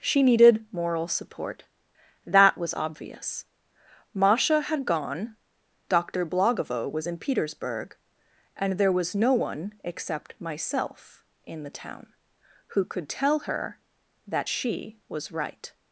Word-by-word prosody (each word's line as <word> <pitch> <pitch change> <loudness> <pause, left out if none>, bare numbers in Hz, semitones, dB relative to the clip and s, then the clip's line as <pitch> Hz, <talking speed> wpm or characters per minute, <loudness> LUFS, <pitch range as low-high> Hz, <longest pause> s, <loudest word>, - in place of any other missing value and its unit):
She 280 -2 +4
needed 235 -3 +8
moral 170 -3 -2
support. 170 - -5 0.6
That 195 +2 +8
was 170 -2 -3
obvious. 155 -1 -6 0.7
Masha 220 +11 +5
had 300 -1 -2
gone, 170 - -2 0.5
Doctor 175 0 +1
Blagovo 180 - 0
was 155 +1 -3
in 170 -1 -5
Petersburg, 155 - -3 0.6
and 195 0 -1
there 195 -1 +5
was 180 +1 -1
no 235 +6 +4
one 210 - -2
except 165 -3 -6
myself 165 -2 -5 0.2
in 160 - -10
the 145 - -9
town, - - -12 0.7
who 195 - +3
could 180 -4 -7
tell 285 - +1
her - - -5 0.5
that - - -2
she 220 -3 -3
was 155 +2 -7
right. 155 -2 -6
180 Hz, 125 wpm, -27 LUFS, 165-220 Hz, 0.7 s, needed